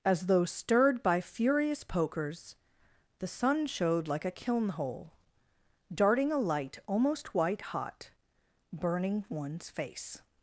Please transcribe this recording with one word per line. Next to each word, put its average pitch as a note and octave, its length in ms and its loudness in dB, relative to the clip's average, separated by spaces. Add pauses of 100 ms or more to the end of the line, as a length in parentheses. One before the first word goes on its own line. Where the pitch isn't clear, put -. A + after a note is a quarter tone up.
As F3+ 220 2
though F3+ 200 6
stirred B3 580 2
by F3 180 2
furious D4 640 0
pokers, D#3+ 720 -4 (640)
the F#3 80 -6
sun D4 400 0
showed E3 400 0
like D3+ 180 -2
a F#3 60 -2
kiln A#3 380 -2
hole, C#3+ 440 -6 (800)
darting A#3 380 4
a D4 80 2
light D3+ 480 -2
almost C4 480 0
white F3+ 260 2
hot, - 500 -6 (600)
burning F3+ 580 -2
one's D3+ 400 -6
face. - 540 -10 (200)